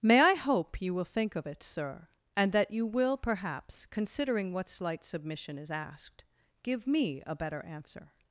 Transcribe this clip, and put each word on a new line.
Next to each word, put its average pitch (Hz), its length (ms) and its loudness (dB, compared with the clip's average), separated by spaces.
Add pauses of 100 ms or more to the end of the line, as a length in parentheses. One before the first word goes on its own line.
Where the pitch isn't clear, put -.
"May 226 160 10
I 349 140 10
hope 262 480 0
you 180 140 0
will 170 100 0
think 220 300 -2
of 165 100 -4
it, 143 160 -10
sir; 147 460 -6 (280)
and 196 180 4
that 208 180 4
you 226 160 -2
will, 254 300 2
perhaps, 185 680 -4
considering 214 640 -2
what 185 160 -4
slight 170 360 -6
submission 151 560 -6
is 151 100 -12
asked, 156 540 -10 (400)
give 247 240 -2
me 254 400 2
a 160 80 -4
better 156 280 -6
answer?" 151 480 -12 (200)